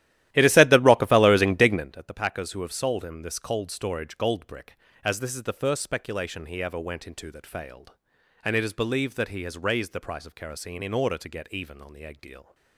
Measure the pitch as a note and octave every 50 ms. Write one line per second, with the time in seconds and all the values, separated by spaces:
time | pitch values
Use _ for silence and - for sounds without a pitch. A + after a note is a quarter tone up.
0 | _ _ _ _ _ _ _ C#3+ C3+ C#3 - D#3+ D#3 C3 C#3+ B2+ B2+ C3 A#2 -
1 | A#2 - B2+ A2 G#2+ G#2 G#2 F#2+ F#2+ G2 F#2+ F2 A#2 A#2 G#2 E2+ D2 C#2 - E2
2 | - - - - G#2+ G2 _ G2 F2+ E2 - G2 F2+ E2+ - - C3+ C3 A#2+ G2
3 | F2+ E2+ E2 D#2+ E2 F2 - - - - A#2 G#2+ G2+ F2 - - - G2 F2+ D#2+
4 | D#2+ D2+ - - A2 A2+ A#2 - - - - C2 - _ _ _ _ _ _ _
5 | _ G#2+ G#2 A2 C3 B2 B2+ C3 A#2 - G#2+ _ - C3+ D3 - - - D3 B2+
6 | - - G#2 G2 F2+ E2+ - F2+ D#2+ D2+ F2 F2+ F2+ F2+ E2+ E2+ E2 F2 F2 E2
7 | - - E2 - - D#2+ C#2+ D2+ _ - - F2 D2+ C2 A#1+ - - - _ _
8 | _ _ _ _ _ _ _ _ _ G#2+ A2 A2+ A2 G#2+ G#2 - A2+ A2+ B2+ C3+
9 | C3+ B2 - - A2 - G2+ G2 F2 F2 E2 E2+ E2 G2+ A#2 A#2+ G#2 F2+ - F2
10 | - - E2 D#2 - D#2+ _ - F2 D#2+ D2+ - - F2+ F2 F2 G2 G2 G#2 B2
11 | C3+ A#2 E2+ D#2 - F2 - D#2+ D#2+ - - F#2+ F2+ D2+ D2 C#2+ C#2+ C#2+ D2 D2
12 | D#2 D#2 D2 C#2+ - C2+ C2 C2 C2+ _ _ _ _ _ _